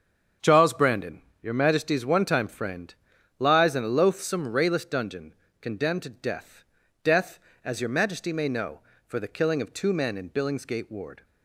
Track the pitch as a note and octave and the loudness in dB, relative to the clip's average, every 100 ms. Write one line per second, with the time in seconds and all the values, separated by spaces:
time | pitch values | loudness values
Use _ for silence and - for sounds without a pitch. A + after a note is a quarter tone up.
0 | _ _ _ _ - D#3 E3 - C#3 G#2+ | _ _ _ _ 6 8 6 4 0 2
1 | E2 D#2 _ _ G#2+ A#2+ D3 D#3 - C#3+ | -6 -16 _ _ -6 2 2 2 0 -4
2 | A#2+ F3 G3 D3 G#2 - G#2 F2+ E2+ _ | 0 0 2 0 -2 -6 -8 -8 -14 _
3 | _ _ _ _ C3+ D#3+ E3 C3 A2+ B2+ | _ _ _ _ 2 4 4 2 0 4
4 | F#3+ F#3 - F#3 C3+ A#2+ E3+ E3+ - C#3 | 4 2 -6 -4 -2 0 2 0 -2 -4
5 | G#2+ F#2 D#2 _ _ _ A#2+ G#2 D3+ F3 | -4 -10 -16 _ _ _ -10 -4 -4 -4
6 | C#3 A2 B2+ E2+ - - _ _ _ _ | -8 -8 -6 -6 -12 -20 _ _ _ _
7 | D#3 D#3+ - - _ _ B2+ A#2 A#2+ C#3 | 2 2 2 -16 _ _ -8 -6 -2 0
8 | G#3 E3+ F3 D#3+ D3+ A#2+ F#2 C#2+ _ _ | -2 -4 -6 -4 -2 -2 -6 -10 _ _
9 | _ A#2+ G#2 - D#3+ D#3 A2 - G3 F3+ | _ -6 -6 -2 0 0 -4 -4 -2 0
10 | C3 G2 F2+ C#3+ C#3 C#3 - A#2 - G#2+ | -2 -4 -6 -4 -2 -4 -4 -8 -6 -10
11 | D#2 C#2+ _ _ | -12 -14 _ _